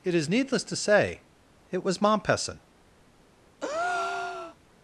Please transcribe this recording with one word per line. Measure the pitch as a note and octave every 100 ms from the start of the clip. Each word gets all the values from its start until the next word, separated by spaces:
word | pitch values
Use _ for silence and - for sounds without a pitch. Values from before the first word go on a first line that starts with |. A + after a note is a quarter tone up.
It | F#3
is | E3+ D3
needless | A3 C4+ A#3+
to | - -
say | - G#3 G2+ E2 _ _ _ _ _
it | F3+
was | F#3+ F3+
Mompesson. | G#3 G#3+ - A2+ - D#2+ _ _ _ _ _ _ _ _ _ _ B4+ D#5 F5 F5+ E5+ F5 F4 A#4+ E4+ E4 _ _